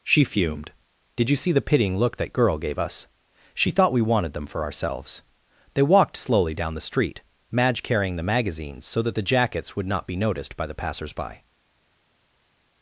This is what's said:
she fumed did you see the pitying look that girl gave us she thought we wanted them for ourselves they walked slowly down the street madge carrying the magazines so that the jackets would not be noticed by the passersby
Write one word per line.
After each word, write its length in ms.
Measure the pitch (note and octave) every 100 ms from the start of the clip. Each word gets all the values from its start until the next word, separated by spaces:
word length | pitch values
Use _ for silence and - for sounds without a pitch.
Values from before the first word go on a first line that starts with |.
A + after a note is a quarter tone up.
she 200 | - -
fumed 480 | C3 G#2 E2+ D2+ D2+ _ _ _ _
did 140 | - A#2+
you 60 |
see 160 | C#3 F#3
the 100 | C#3
pitying 360 | - C#3+ G2+ F#2
look 200 | A#2+ -
that 160 | E2+
girl 240 | - A2+ D#2
gave 220 | D#2 D2
us 280 | E2+ - - _ _ _ _
she 180 | - F#3
thought 220 | F3 F#3
we 80 | A#2+
wanted 320 | A2 A2 E2
them 140 | D2 D2+
for 160 | E2
ourselves 600 | D2+ - E2 C2 C2+ - _ _ _ _ _
they 80 | -
walked 340 | C#3+ G3 D#3 -
slowly 380 | - A2 E2
down 200 | D#2+ E2
the 60 | D#2+
street 420 | - - F#2+ - _ _ _
madge 300 | A#2 B2+ A#2+
carrying 340 | - A2 F#2+ F2
the 60 |
magazines 640 | F2 A#2 G#2+ D#2+ D2 C2 -
so 160 | A2+
that 120 | A#2
the 80 | A2
jackets 540 | G2 B2+ B2 E2+ - -
would 100 | F#2+
not 220 | F#2+ -
be 80 | F2+
noticed 400 | G#2+ D2 C#2 -
by 100 | D#2
the 100 | D2+
passersby 680 | E2 - D2+ - B1+ - _ _ _ _ _ _ _ _ _ _ _ _ _ _